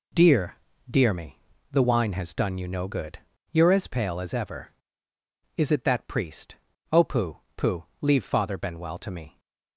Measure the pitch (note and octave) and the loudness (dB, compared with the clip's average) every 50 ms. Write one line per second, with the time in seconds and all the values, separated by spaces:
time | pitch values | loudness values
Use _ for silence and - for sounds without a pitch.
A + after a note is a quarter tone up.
0 | _ _ - D#3+ F3 F3 C#3 G#2 F2+ F2 - _ _ _ _ _ _ B2 A2 C3 | _ _ 2 6 6 6 6 4 2 -4 -10 _ _ _ _ _ _ -2 2 2
1 | C3 A2 F#2 F2 E2 D2 - _ _ _ _ _ _ _ C#3 C#3+ B2 A#2+ A#2+ A#2 | 4 4 2 -2 -6 -12 -16 _ _ _ _ _ _ _ 0 2 2 4 2 2
2 | A#2 G#2+ F2+ F#2 F2 - - - A2 G2 F#2 F#2 F2+ F2+ F#2 F2+ F2+ F#2+ - F#2 | 2 0 -2 -4 -6 -6 -2 -2 -2 -2 -2 -4 -4 -4 -4 -4 -4 -4 -4 -6
3 | D#2 D#2 - - _ _ _ _ _ _ - D#3+ E3 F3 F#3+ G3 - - - C3 | -6 -6 -12 -18 _ _ _ _ _ _ 2 4 4 6 4 2 0 -2 -4 -2
4 | A2 F#2 F2 F2+ F#2 F2+ - A#2+ G#2+ - D#2+ C#2 - - _ _ _ _ _ _ | -2 -2 -4 -6 -6 -4 -4 -6 -6 -6 -8 -12 -12 -16 _ _ _ _ _ _
5 | _ _ _ _ _ _ _ _ _ _ _ - D#3 - D#3 C#3 _ C#3+ B2+ - | _ _ _ _ _ _ _ _ _ _ _ -4 0 0 0 0 _ 0 -2 -2
6 | _ - - B2+ F#2 D#2 - - - - - _ _ _ _ _ _ _ - E3+ | _ -6 -6 -6 -6 -6 -10 -16 -16 -18 -20 _ _ _ _ _ _ _ 2 2
7 | E3 _ - B2+ F#2+ E2 - - _ _ _ - - A#2+ F#2 E2 - _ _ _ | 4 _ 0 -2 -2 -2 -6 -14 _ _ _ -2 -2 -2 -2 -4 -8 _ _ _
8 | - C#3+ C#3+ C3 - - - A#2 G2+ F2+ G2+ F2+ - F2+ E2+ E2 E2+ E2 E2 F2 | 0 2 2 2 2 0 0 0 0 -2 -4 -6 -6 -6 -6 -8 -8 -10 -10 -8
9 | - G#2+ F#2 E2+ D#2 D#2 _ _ _ _ _ _ _ _ _ | -8 -8 -8 -8 -10 -14 _ _ _ _ _ _ _ _ _